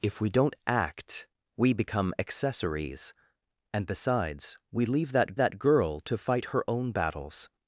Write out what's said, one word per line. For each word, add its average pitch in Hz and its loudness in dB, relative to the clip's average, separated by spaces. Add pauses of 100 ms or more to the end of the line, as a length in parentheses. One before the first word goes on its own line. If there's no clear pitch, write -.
"If - -4
we 107 0
don't 131 4 (100)
act - -2 (300)
we 127 4
become 101 0
accessories, 78 -2 (600)
and 104 -2
besides 95 -2 (140)
we 120 2
leave 135 0
that 123 2
that 120 0
girl 101 4
to - -4
fight 123 0
her - -2
own 123 -2
battles." 78 -4 (200)